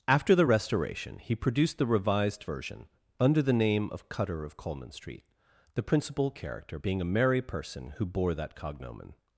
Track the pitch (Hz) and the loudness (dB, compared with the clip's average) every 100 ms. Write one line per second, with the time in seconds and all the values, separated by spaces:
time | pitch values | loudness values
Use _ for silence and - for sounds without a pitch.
0 | - 143 - 180 151 110 - 101 76 - | 4 2 6 6 8 4 2 -2 -2 -6
1 | - - - 117 139 120 156 - 123 110 | -12 -14 -4 0 0 2 0 2 2 2
2 | 98 101 104 - - 69 - 55 - _ | 2 2 0 -2 -8 -8 -8 -12 -18 _
3 | _ _ 127 156 135 120 110 104 104 - | _ _ 4 6 4 4 4 2 0 -6
4 | - - 95 82 76 - - 71 60 - | -8 -4 -4 -4 -6 -8 -8 -8 -10 -14
5 | - 60 _ _ _ _ _ - - 151 | -14 -14 _ _ _ _ _ -8 0 0
6 | - 143 139 - 76 57 - 78 92 95 | 0 -2 -2 -2 -10 -10 -10 -6 -2 0
7 | 87 104 131 127 127 82 76 - 64 73 | 0 2 2 0 -2 -8 -8 -12 -12 -6
8 | 90 92 92 78 78 - 76 71 62 53 | -4 0 0 -2 -6 -8 -10 -10 -12 -12
9 | 50 - _ | -16 -20 _